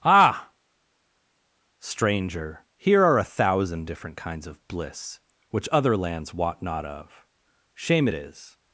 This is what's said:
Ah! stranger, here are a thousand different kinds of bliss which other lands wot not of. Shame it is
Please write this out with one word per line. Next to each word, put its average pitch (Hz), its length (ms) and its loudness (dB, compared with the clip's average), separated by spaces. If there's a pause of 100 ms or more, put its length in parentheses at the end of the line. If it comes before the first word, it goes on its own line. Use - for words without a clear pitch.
Ah! 175 460 6 (1300)
stranger, 92 880 -4 (100)
here 196 280 4
are 147 160 6
a 95 40 0
thousand 95 640 0
different 78 300 -12
kinds 80 320 -10
of 73 200 -18
bliss - 520 -10 (300)
which 104 220 -4
other 135 240 2
lands 85 380 -4
wot 85 260 -4
not 82 240 -6
of. 73 400 -16 (520)
Shame 160 320 0
it 101 80 0
is 73 420 -14 (180)